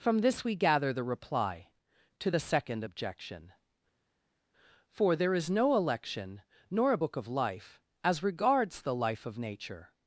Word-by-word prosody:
From 225 -2 +4
this 255 +1 +3
we 230 -3 -1
gather 145 -6 +4
the 130 -1 -3
Reply 125 0 -3 0.5
to 190 - -1
the 170 -2 +2
Second 125 -8 -1
Objection. 90 -3 -9 1.4
For 190 -6 +3
there 180 +2 +2
is 175 -2 0
no 245 +9 +4
election, 115 - -2 0.3
nor 235 +8 +3
a 230 - +1
book 160 -7 -3
of 130 -4 -6
life, 125 -7 -4 0.2
as 175 0 +1
regards 215 +3 +2
the 130 -3 -2
life 115 -2 -2
of 120 -1 -9
nature. 105 -3 -9
155 Hz, 155 wpm, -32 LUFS, -, 1.4 s, From